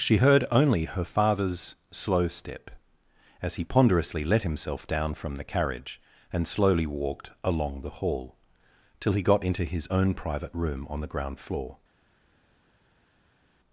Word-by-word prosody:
She 110 - +5
heard 140 +2 +7
only 130 - +4
her 90 +2 -4
father's 100 -1 +1 0.2
slow 90 -1 +3
step, 85 +1 -4 0.7
as - - -3
he - - -3
ponderously 85 -8 +3
let 110 +9 +3
himself 80 -6 -3
down 80 -1 -1
from 75 -1 -7
the 70 - -8
carriage, 70 - -4 0.3
and 85 -2 -1
slowly 95 -4 +3
walked 70 -1 -5
along 75 -6 -2
the - - -11
hall, 65 -1 -3 0.6
till 105 - +1
he 100 - +1
got 100 +2 +4
into 90 -1 0
his 85 -2 -3
own 95 0 +2
private - - -6
room 75 -5 -4
on 75 0 -6
the 75 - -8
ground 70 -3 -6
floor. - - -7
85 Hz, 150 wpm, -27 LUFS, 75-95 Hz, 0.7 s, heard